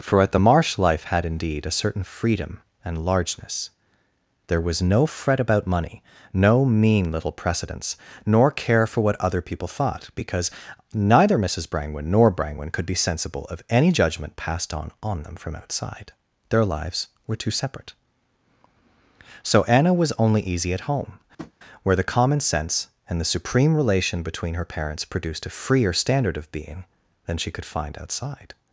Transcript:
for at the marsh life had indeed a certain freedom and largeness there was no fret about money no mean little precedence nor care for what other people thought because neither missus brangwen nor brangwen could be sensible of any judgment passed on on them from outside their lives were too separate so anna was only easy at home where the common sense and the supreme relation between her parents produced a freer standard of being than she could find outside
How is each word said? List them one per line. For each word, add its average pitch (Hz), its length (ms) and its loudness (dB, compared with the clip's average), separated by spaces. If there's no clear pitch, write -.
for - 180 2
at 95 120 4
the 95 80 2
marsh 120 420 4
life 82 260 2
had 87 200 -2
indeed 80 420 -4
a 92 60 -4
certain 104 320 -4
freedom 90 560 -4
and 82 200 -6
largeness - 680 -2
there 85 140 0
was 85 200 -2
no 101 260 4
fret 135 340 -2
about 104 260 2
money 87 360 -2
no 110 320 6
mean 107 460 4
little 78 220 -4
precedence - 640 -6
nor 117 260 6
care 113 360 2
for - 140 -2
what 104 200 2
other 90 220 0
people - 260 -8
thought - 460 -4
because - 360 -4
neither 127 420 4
missus 90 300 -2
brangwen 76 400 -6
nor 107 240 6
brangwen 76 400 -6
could 85 160 -4
be 90 80 -4
sensible 80 560 -4
of 85 180 -10
any 139 220 4
judgment 82 460 0
passed - 360 -6
on 78 200 -8
on 92 220 -4
them 78 100 -14
from 80 220 -10
outside - 560 -10
their 113 140 4
lives 80 440 -4
were 110 100 -4
too - 140 -4
separate - 420 -8
so - 220 2
anna 147 280 4
was 170 200 2
only 110 300 2
easy 87 300 -2
at - 160 -6
home 143 260 -6
where 95 140 4
the 95 80 0
common 135 360 2
sense - 480 -4
and 85 120 -2
the 80 100 -2
supreme 139 460 2
relation 95 460 0
between 82 320 -6
her 87 100 -4
parents 76 400 -6
produced 82 400 -6
a - 120 -12
freer 123 360 2
standard 120 460 0
of 76 120 -10
being 78 340 -12
than 85 100 -4
she 80 160 -6
could - 140 -12
find 76 320 -8
outside 120 560 -12